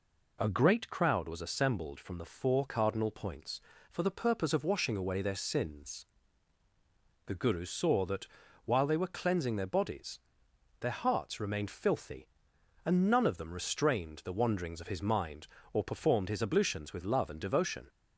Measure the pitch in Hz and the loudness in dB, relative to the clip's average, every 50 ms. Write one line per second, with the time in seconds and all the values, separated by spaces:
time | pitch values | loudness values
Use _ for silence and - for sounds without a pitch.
0 | _ _ _ _ _ _ _ - 110 110 92 - 123 175 214 233 - - - - | _ _ _ _ _ _ _ -2 0 0 4 6 6 6 6 4 -2 -10 -2 0
1 | 175 156 120 92 76 - 82 80 82 - - - 139 135 120 90 80 73 71 - | 2 2 2 2 0 -4 -6 -6 -6 -6 0 2 2 2 2 0 -2 -6 -8 -10
2 | - - 90 85 85 - - - - 131 127 135 139 - - 120 110 107 104 110 | -10 -10 -8 -8 -8 -12 -10 -2 0 2 2 2 0 -2 0 2 2 2 2 2
3 | 110 110 - - - 95 80 - - - - - _ - - - - _ - - | -2 -2 -2 -4 -8 -6 -8 -8 -12 -12 -14 -14 _ -20 -20 -20 -20 _ -4 -2
4 | 170 190 - - - 240 226 226 170 147 - 143 139 165 202 185 - - 110 98 | -2 -2 -2 0 0 0 0 2 0 0 0 0 2 0 0 0 0 -2 -2 0
5 | 92 95 92 95 95 98 98 - - - - 147 107 80 76 71 73 - - - | 0 0 0 0 0 -2 -2 -2 -6 -2 0 0 0 -2 -6 -12 -12 -14 -14 -14
6 | - _ _ _ _ _ _ _ _ _ _ _ _ _ _ _ _ _ _ _ | -16 _ _ _ _ _ _ _ _ _ _ _ _ _ _ _ _ _ _ _
7 | _ _ _ _ _ - 101 90 - 120 95 85 87 - - - - 170 131 101 | _ _ _ _ _ -6 -4 0 2 2 2 2 -4 -6 -4 -2 2 2 4 2
8 | 95 87 98 95 - - - - - - - - _ - 117 131 143 143 156 160 | 2 0 -2 -4 -6 -14 -20 -20 -20 -20 -20 -14 _ 2 2 2 4 2 2 0
9 | 180 175 - - - 180 185 180 139 123 110 101 95 95 - 190 202 - 78 67 | 0 -4 -4 -2 0 2 2 2 2 0 0 -2 -2 0 0 0 0 0 -6 -10
10 | - - - - _ _ _ _ _ _ _ _ _ _ _ _ - 123 113 - | -12 -14 -16 -16 _ _ _ _ _ _ _ _ _ _ _ _ -6 -6 -4 0
11 | - 254 240 - 71 - - - 107 101 104 104 104 101 - - - 208 170 - | 0 2 2 2 -2 -4 -6 -6 -4 -2 0 -2 -2 -4 -6 -2 0 0 0 0
12 | - - 69 65 - _ _ _ _ _ _ _ _ _ _ _ _ - 180 180 | -4 -12 -12 -12 -12 _ _ _ _ _ _ _ _ _ _ _ _ 2 4 4
13 | 185 202 233 247 240 151 90 - 80 80 87 90 - - - - 143 151 131 101 | 6 6 4 4 4 2 0 -2 -8 -8 -6 -6 -4 -4 -2 2 2 2 2 2
14 | 85 78 78 76 - 92 87 98 120 117 107 92 90 82 85 80 85 - 104 80 | -2 -6 -10 -10 -8 -6 0 2 2 2 2 0 -2 -4 -6 -8 -6 -6 -6 -2
15 | 98 107 113 104 87 78 73 76 76 - - - - - - 107 101 - 110 - | 0 2 2 2 0 -4 -8 -12 -16 -20 -20 -20 -20 -2 -2 -2 -2 -2 -6 0
16 | - 160 131 107 92 87 107 95 113 101 143 196 208 - - 82 76 - - 90 | 4 4 4 4 2 0 -2 -2 0 2 2 2 2 0 -2 -6 -8 -8 -8 -6
17 | 82 98 123 135 104 - 76 78 92 95 113 151 180 - - - 62 - _ _ | -2 0 0 0 0 -2 -4 -6 -4 0 0 0 0 0 -4 -10 -12 -16 _ _
18 | _ _ _ | _ _ _